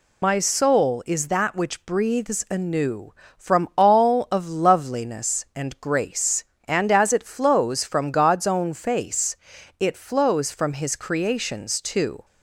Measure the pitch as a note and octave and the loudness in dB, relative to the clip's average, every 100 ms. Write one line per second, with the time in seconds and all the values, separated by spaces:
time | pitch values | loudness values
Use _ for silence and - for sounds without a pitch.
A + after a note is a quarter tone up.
0 | _ _ F#3+ G3+ F#3+ - C#4 B3+ C#3 A#2+ | _ _ 0 0 0 0 4 4 4 0
1 | - E3 D3 F#3 G#3 F3+ E3+ - - F#3 | -4 -4 -2 -2 -2 -2 -6 -6 -4 -2
2 | A3 A#3+ A3 G#3+ - F#3+ F3+ D#3+ C#3 G#2+ | 0 -2 -4 -8 -4 -4 -2 0 0 -4
3 | - _ - _ - F3+ E3+ - G3+ G#3+ | -12 _ -20 _ 0 0 2 4 6 6
4 | A#3 B3 - G3 E3+ D#3+ E3+ F3+ C3+ A#2+ | 4 2 0 -4 -4 2 4 4 2 -6
5 | A#2 A2 A2+ - - - C3+ - C#3+ C#3+ | -6 -6 -4 -6 -8 -8 -8 -8 -2 0
6 | G#2+ - - - - _ - E3 G#3 G3+ | 0 -4 -4 -4 -6 _ -4 -2 2 2
7 | G#3+ A#3 - - C#4 B3+ A#2+ C3 - D3+ | 4 0 -4 -2 2 4 2 -4 -2 -2
8 | C#3+ D3 D#3 F3+ G3 F#3 F3 D#3 A#3 A#3 | 0 2 4 2 0 0 -2 -4 -4 -4
9 | G2+ - - - - - - _ F#3 - | -4 -4 -6 -8 -18 -20 -20 _ -4 -4
10 | - C4 C#4 E3 C#3+ - D3+ C#3 D3 - | -4 0 2 0 -2 -4 -4 -4 -6 -6
11 | - E3 F#3+ B3 - G#2+ G#2 - - G3+ | -4 -2 -2 -4 -6 -8 -8 -8 -4 -2
12 | C3 B1+ _ _ | -4 -6 _ _